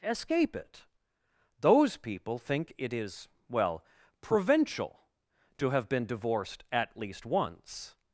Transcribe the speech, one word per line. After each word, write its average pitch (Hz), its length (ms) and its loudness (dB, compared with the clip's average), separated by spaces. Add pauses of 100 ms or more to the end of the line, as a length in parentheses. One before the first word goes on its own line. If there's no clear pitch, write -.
"Escape 294 520 0
it? - 300 -12 (720)
Those 254 380 6
people 110 400 -6
think 143 400 -4
it 127 140 -4
is 110 360 -8 (220)
well, 95 360 0 (360)
provincial 214 800 0 (560)
to 131 140 0
have 131 180 0
been 123 160 0
divorced 110 680 -6
at 117 240 -2
least 107 300 -10
once!" 117 720 -6 (180)